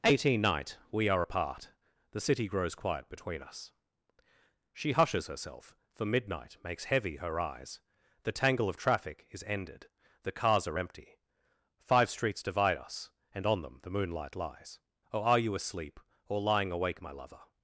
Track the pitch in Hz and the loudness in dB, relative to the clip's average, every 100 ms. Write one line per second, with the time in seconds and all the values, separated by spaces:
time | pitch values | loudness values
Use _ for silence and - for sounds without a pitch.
0 | - 139 143 117 104 78 - - - 107 | 6 6 6 4 4 2 -4 -14 -4 0
1 | 104 95 85 95 73 67 - _ _ _ | 4 4 2 0 -2 -4 -14 _ _ _
2 | _ 107 - 127 104 98 87 - 95 76 | _ -6 0 0 0 0 -2 -2 -4 -4
3 | - - - 80 69 - - _ _ _ | -6 -12 -8 -10 -10 -16 -16 _ _ _
4 | _ _ _ _ _ _ _ - 151 131 | _ _ _ _ _ _ _ -4 0 4
5 | 160 95 - 71 85 62 - _ _ _ | 4 2 -4 -10 -10 -14 -20 _ _ _
6 | 104 120 107 82 60 - 85 85 - 135 | 0 0 -2 -8 -8 -12 -10 -8 0 0
7 | 101 73 87 82 80 64 65 - _ _ | 0 -6 -4 -2 -2 -6 -14 -16 _ _
8 | _ _ - - 135 127 101 87 - 113 | _ _ -6 2 2 4 0 0 0 0
9 | - 73 _ 107 90 101 85 - - _ | -2 -14 _ -14 -6 -6 -6 -12 -20 _
10 | _ _ - - 117 104 90 80 92 - | _ _ -10 0 2 2 2 -4 -6 -10
11 | - _ _ _ _ _ _ _ - 123 | -20 _ _ _ _ _ _ _ 4 4
12 | 120 - 113 - - 95 98 76 - - | 4 2 -2 -2 -2 4 4 2 -4 -14
13 | - _ _ 95 98 101 67 65 87 101 | -14 _ _ -4 0 0 -2 -12 -6 -2
14 | 92 82 71 - 80 65 - - _ _ | -2 -4 -6 -6 -8 -8 -20 -20 _ _
15 | _ 110 110 120 113 95 - 90 76 - | _ -2 2 2 2 -2 -6 -8 -10 -14
16 | _ _ _ 104 104 104 98 87 90 87 | _ _ _ -2 2 2 2 0 -2 -2
17 | 76 69 67 - - _ | -10 -12 -14 -18 -20 _